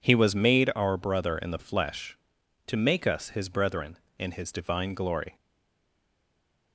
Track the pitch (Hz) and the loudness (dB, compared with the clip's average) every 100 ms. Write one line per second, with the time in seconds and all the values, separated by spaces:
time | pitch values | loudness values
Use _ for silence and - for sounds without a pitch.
0 | - 120 107 98 113 131 131 107 101 95 | 6 6 6 4 4 4 2 2 0 0
1 | 98 95 87 82 87 85 - 101 76 - | 0 -2 0 -4 -4 -6 -2 -2 -2 -6
2 | - - _ _ _ _ - 113 120 180 | -12 -16 _ _ _ _ -6 0 0 2
3 | - 78 - 107 92 95 98 92 76 85 | 0 -2 -6 -8 -4 0 0 -2 -8 -14
4 | _ - 92 90 87 - 87 87 95 92 | _ -8 -8 -6 -8 -8 -4 -2 -2 -4
5 | 92 82 78 _ _ _ _ _ _ _ | -2 -2 -6 _ _ _ _ _ _ _
6 | _ _ _ _ _ _ _ | _ _ _ _ _ _ _